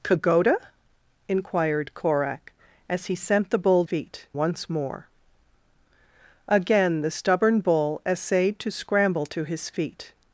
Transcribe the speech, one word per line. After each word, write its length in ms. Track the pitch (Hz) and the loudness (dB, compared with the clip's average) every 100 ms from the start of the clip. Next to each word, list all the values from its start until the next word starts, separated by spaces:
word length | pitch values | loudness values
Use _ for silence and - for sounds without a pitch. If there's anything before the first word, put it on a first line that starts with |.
"Kagoda?" 540 | - 175 180 165 190 339 - _ _ _ _ _ - | 0 0 2 2 4 0 -4 _ _ _ _ _ -4
inquired 640 | 196 190 175 160 151 143 | -4 -2 -2 0 -2 -4
Korak, 600 | - 170 143 139 123 - _ _ _ - | -4 0 0 0 -6 -12 _ _ _ -6
as 180 | 180 - | -6 -4
he 80 | |
sent 340 | 185 - 202 202 | -6 0 0 2
the 80 | 214 | 0
bull 260 | 190 180 | 4 2
feet 440 | 175 170 - - - | 2 -4 -6 -18 -12
once 360 | 143 160 175 - | -4 -2 -4 -6
more. 400 | 160 135 - - _ _ _ _ _ _ _ _ _ _ _ - _ - | -6 -4 -8 -14 _ _ _ _ _ _ _ _ _ _ _ -20 _ 0
Again 540 | 208 180 214 185 160 | 0 4 2 4 2
the 100 | 151 | -2
stubborn 500 | - - 180 220 226 | -2 0 2 4 2
bull 400 | 180 160 151 156 | 2 2 0 -4
essayed 540 | - 180 - 185 190 208 | -4 -4 0 2 2 -2
to 120 | 220 | -8
scramble 540 | - - 202 202 165 147 | -8 -2 2 2 0 -4
to 160 | - | -6
his 260 | 151 160 - | -6 -6 -6
feet. 440 | - 156 - - _ _ | -6 -6 -8 -20 _ _